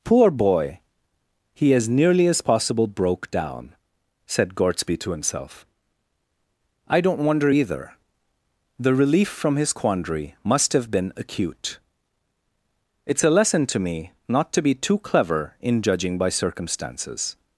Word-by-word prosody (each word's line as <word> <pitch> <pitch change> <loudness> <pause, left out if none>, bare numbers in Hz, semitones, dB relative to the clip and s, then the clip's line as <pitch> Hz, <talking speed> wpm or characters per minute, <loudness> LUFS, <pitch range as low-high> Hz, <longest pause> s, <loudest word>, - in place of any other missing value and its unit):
"Poor 230 -3 +6
boy, 100 - 0 0.7
he 145 -2 +3
as 120 -4 +2
nearly 175 +8 +4
as 170 - +2
possible 115 0 +1
broke 90 -3 -3
down," - - -7 0.5
said 95 - -1
Gortsby 90 -1 0
to 90 - -6
himself. 80 -5 -5 1.2
"I - - +3
don't 180 -5 0
wonder 150 -2 +3
either; 140 -2 0 0.8
the 130 +1 +2
relief 145 +9 +3
from 150 -3 -2
his 150 0 +1
quandary 80 - -3
must - - +3
have 125 -6 +1
been 95 -2 -2
acute. - - -7 1.3
It's 145 - 0
a 160 - +6
lesson 185 -5 +4
to - - -1
me 85 -1 -6 0.2
not 145 +7 0
to 180 - +2
be 140 -3 +2
too 200 +10 0
clever 80 - -1
in 120 -2 0
judging 90 -3 -1
by 95 0 0
circumstances." - - -4
125 Hz, 135 wpm, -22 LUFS, 90-150 Hz, 1.3 s, Poor